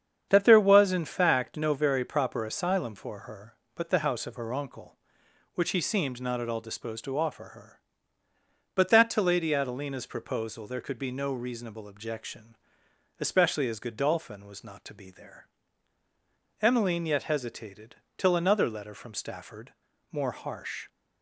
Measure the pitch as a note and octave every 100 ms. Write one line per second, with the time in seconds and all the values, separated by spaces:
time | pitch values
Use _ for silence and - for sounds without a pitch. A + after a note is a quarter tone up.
0 | _ _ _ G3 G#3+ A3 G3 G3+ G3+ F#3
1 | D#3+ - F3 C3 B2 D3+ D#3 C#3 D3 C3+
2 | B2+ D3+ B2+ B2+ A2 - F3 F#3+ B2+ G#2+
3 | B2 G#2 - G#2 A2 _ _ - E3+ F3+
4 | D3+ A#2+ - A#2 A2+ C3 C#3 - F#2 _
5 | _ _ _ _ _ - E3+ F3+ - G#3
6 | C#3+ A#2+ B2+ B2 A#2+ A#2 A2+ - A#2 A2+
7 | - C3+ D#3+ - G2+ A2+ G#2 _ _ _
8 | _ _ _ _ _ _ _ - F#3 A3+
9 | A3+ - F3+ F3 D#3+ C#3+ C3 B2+ C#3+ C3+
10 | - A#2 - B2 A2+ A2+ G#2+ B2+ - A#2+
11 | C3 C3 C#3 B2+ B2 A#2 A#2 G#2+ G#2 G2+
12 | A2 A2 - A2+ A2+ - _ _ _ _
13 | _ _ D3 F#3 E3+ - B2+ A2 A#2+ G#2+
14 | C#3 E3 - G2+ G2+ G2+ A2 G2 - G2+
15 | F#2+ F2+ G2 - - _ _ _ _ _
16 | _ _ _ _ _ _ A3 B3+ G3 E3+
17 | E3 C#3+ - D3+ B2 - G#2 F#2+ A2+ -
18 | _ - F#3 F3 F3 G#3+ C3+ G#2+ G#2 G#2
19 | A#2 G#2 - F#2 - G#2+ B2 _ _ _
20 | _ D3 C3+ - D3 G#2+ - - - _
21 | _ _